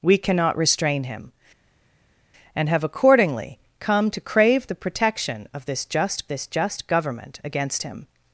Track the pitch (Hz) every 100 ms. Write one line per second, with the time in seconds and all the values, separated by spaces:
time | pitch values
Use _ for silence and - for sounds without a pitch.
0 | 160 196 - 180 165 - 160 - 156 143
1 | 127 110 123 _ _ _ _ _ _ _
2 | _ _ _ _ _ - 151 165 151 -
3 | 262 262 180 120 - - _ _ - 208
4 | 214 190 - 220 220 262 - 185 185 -
5 | 220 - - 113 104 143 135 131 - 156
6 | 196 - - 135 - 156 196 - - 165
7 | 151 117 117 - 143 139 139 - 147 110
8 | - _ _